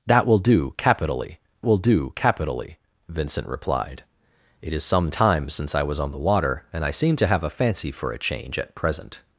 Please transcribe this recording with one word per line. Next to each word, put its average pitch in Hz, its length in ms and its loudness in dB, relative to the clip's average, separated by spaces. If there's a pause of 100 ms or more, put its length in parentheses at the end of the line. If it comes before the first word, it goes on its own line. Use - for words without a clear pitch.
"That 120 180 4
will 110 140 6
do 92 380 4
capitally 71 600 0 (240)
will 110 140 4
do 92 360 2
capitally," 67 640 -2 (300)
Vincent 78 400 -4
replied. - 560 -4 (560)
"It 80 140 -6
is 78 100 -2
some 87 260 2
time 80 380 2
since 76 260 -4
I 73 80 2
was 73 160 -2
on 71 140 -2
the 71 60 -10
water, 78 520 0
and 80 140 -4
I 73 60 -2
seem 156 260 0
to 104 100 2
have 87 180 0
a 76 60 -2
fancy 113 420 -2
for 62 200 -6
a 58 60 -8
change - 400 -6
at - 160 -8
present. - 460 -4 (180)